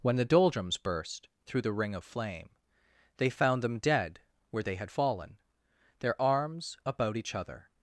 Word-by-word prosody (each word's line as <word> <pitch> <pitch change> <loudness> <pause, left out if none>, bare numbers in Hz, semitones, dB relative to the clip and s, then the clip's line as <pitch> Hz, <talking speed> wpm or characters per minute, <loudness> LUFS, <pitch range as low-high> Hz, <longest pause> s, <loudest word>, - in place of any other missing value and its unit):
When 125 -1 +3
the 125 -1 +3
Doldrums 125 - +5
burst - - -5 0.2
through 130 - -1
the 110 -3 -1
ring 105 0 -1
of 90 -3 -7
flame, 105 -8 -7 0.7
they 130 - +3
found 130 0 +3
them 120 -1 -1
dead 110 - +2 0.3
where 110 -1 -3
they 95 -2 -3
had 105 +2 -8
fallen, 125 - -1 0.6
their - - -1
arms 150 +5 +1
about 115 -5 -1
each 110 - -4
other. - - -8
120 Hz, 170 wpm, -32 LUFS, 105-135 Hz, 0.7 s, Doldrums